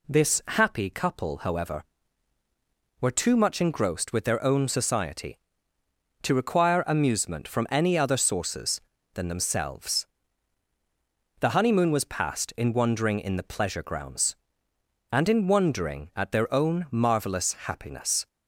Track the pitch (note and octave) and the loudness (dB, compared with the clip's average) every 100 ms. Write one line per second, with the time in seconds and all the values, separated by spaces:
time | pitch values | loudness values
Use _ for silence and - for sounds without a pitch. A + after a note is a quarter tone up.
0 | - D3 D3+ - - - A3 - G2 - | 2 2 4 0 -2 2 2 2 -4 -2
1 | F3+ - E2+ C#2+ G2 E2+ E2+ D2+ - _ | -4 -2 -6 -4 -4 -4 -4 -6 -10 _
2 | _ _ _ _ _ _ _ _ _ _ | _ _ _ _ _ _ _ _ _ _
3 | B2+ - A#3 B3 G3+ - F3 D3 G2 D#2+ | -2 2 2 4 2 2 -2 2 -2 -2
4 | - A2+ A#2 A#2 C3 C#3 C3+ C3 - A#2 | -2 -2 0 0 2 2 0 -2 0 -2
5 | E2 D2+ D2 - _ _ _ _ _ _ | -2 -6 -12 -14 _ _ _ _ _ _
6 | _ _ - C3 - F3 E3+ F3 D#3 D3+ | _ _ 0 0 2 2 4 2 0 2
7 | C#3+ G#2+ - D#2+ - - A#2 C#3 F3 F3 | 2 0 -2 -6 -4 -4 0 2 2 2
8 | C3+ C3 - F#2 - - - - _ _ | 0 0 0 -2 -4 -6 -6 -6 _ _
9 | _ - F2+ F2 - G2+ C#2+ C2 - - | _ -6 -4 -4 -2 -2 -4 -8 -6 -6
10 | - _ _ _ _ _ _ _ _ _ | -6 _ _ _ _ _ _ _ _ _
11 | _ _ _ _ A#2+ E3 A#3 G3 E3+ D3 | _ _ _ _ 0 2 4 4 4 2
12 | - - D#2 - - - A#2+ A#2 A#2 A2 | 0 -4 -4 -4 -8 -2 0 2 2 2
13 | A2 G#2 G2 F#2 - - G2+ E2+ - D#2 | 0 0 -2 -4 -4 -4 -2 -4 -6 -8
14 | C2+ B1+ - - _ _ _ _ _ _ | -8 -4 -4 -4 _ _ _ _ _ _
15 | _ B2 E3 A3+ F#3 G3+ F3+ A2+ D#2+ C#2+ | _ 0 4 2 4 4 4 0 -4 -6
16 | D#2 - G2 A2 A#2 C3 D#3 E3+ E3 A#2 | -10 -6 0 0 2 2 2 0 -2 2
17 | A#2 A2 G2+ F#2 - - - - - - | 2 2 0 -2 -2 -4 -8 -8 -10 -8
18 | - - - _ | -4 -4 -4 _